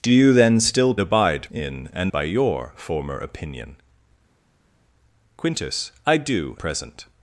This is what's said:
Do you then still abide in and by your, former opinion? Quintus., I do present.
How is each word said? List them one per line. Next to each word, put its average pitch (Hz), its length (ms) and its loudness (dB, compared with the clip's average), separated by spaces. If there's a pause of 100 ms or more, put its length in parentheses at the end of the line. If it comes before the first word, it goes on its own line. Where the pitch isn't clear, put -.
Do 120 80 2
you 131 220 8
then 117 260 6
still 127 380 2
abide 90 520 0
in 71 420 -10
and 92 200 -2
by 73 120 -2
your, 82 520 -2
former 71 400 -6
opinion? 65 600 -14 (1600)
Quintus., - 560 -6 (120)
I 160 120 2
do 120 400 -4
present. - 520 -10 (140)